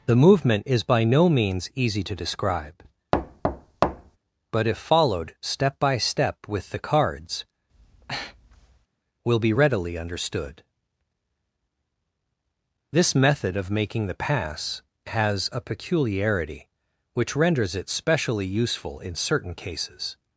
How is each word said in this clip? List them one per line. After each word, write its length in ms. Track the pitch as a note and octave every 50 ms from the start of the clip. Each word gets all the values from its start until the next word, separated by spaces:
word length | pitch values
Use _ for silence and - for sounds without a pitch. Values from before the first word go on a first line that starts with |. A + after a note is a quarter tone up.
| _
The 80 | - A#2
movement 480 | A#2+ C#3+ F#3 G#3 F3 - C3 A2 G2+ -
is 180 | - C3 A2+ -
by 200 | - B2+ A2+ A2+
no 260 | A2+ B2 D3 F3+ F3+
means 400 | D#3 B2+ G#2+ G2 F#2 F#2 - - _
easy 280 | C3 B2 A2+ F#2+ G#2 F2+
to 100 | - G#2
describe, 680 | - F2 - - - - G2 F2+ E2+ D2+ D2 - _ - - _ _ _ _ - - - - - _ _ - - - - _ _ _ - - - - - - _ _ _ _ _ _ _ _
but 160 | - A2 G#2+
if 100 | A2+ G#2+
followed 600 | - - - D#3+ E3 D#3+ B2+ G2 E2+ E2 D#2+ - _
step 380 | - - - - C3+ C#3 - _
by 180 | D3 C#3 C3+ A#2
step 500 | - - - - C#3 G2+ - _ - -
with 220 | G#2 F#2+ - -
the 100 | - -
cards, 680 | - - D3+ D3+ C3+ F#2 D2 C2+ D#2+ - - - - _ _ _ _ _ _ _ - _ _ _ _ - - - - - - _ _ _ - _ _ _ _ _ _ _ _ _ _ _ _ _ _
will 140 | A#2+ A#2+ A2+
be 140 | G#2+ A2+
readily 460 | G#2+ A#2+ D3 D3+ C3+ G2 E2+ F2 E2+
understood. 680 | E2 E2 E2+ F2 E2 - - - F#2+ D2+ C2+ C2 - _ _ _ _ _ _ _ _ _ _ _ _ _ _ _ _ _ _ _ _ _ _ _ _ _ _ _ _ _ _ _ _ _ _ _ _ _ _ _ _ _ _ _ _ _ _
This 220 | - D#3+ F3 - -
method 420 | C#3 C3 C#3+ D3 - - F#2+ F2
of 140 | G2+ F#2 F#2
making 380 | G#2 G#2+ G#2+ - - A#2 G#2+ F#2+
the 120 | F2 _
pass 600 | - - D3 B2 E2+ D#2 D2+ - - - - - _ _ _ _ _
has 420 | - - A2+ G#2+ G#2+ G#2 G2 - -
a 100 | - B2+
peculiarity 1080 | - - A2 - - - F3+ E3 C#3 A2+ G2 F#2+ G2+ A2 G#2 F2+ D#2 D#2 C#2+ C#2 - _ _ _ _ _ _ _ _ _
which 240 | _ B2 A#2+ - -
renders 380 | C#3 D#3 F3+ E3+ C3 G#2+ F2 -
it 140 | F#2 - -
specially 580 | - - _ - D#3+ D3 - - A#2 G#2 F#2+
useful 520 | F#2 G2 A2 A#2+ A#2 - - - - C#2+ -
in 160 | - F#2+ E2+
certain 400 | - - - D#3+ C3 - F2+ E2+
cases. 600 | - - F#2+ E2 - - - - - - - - _ _ _ _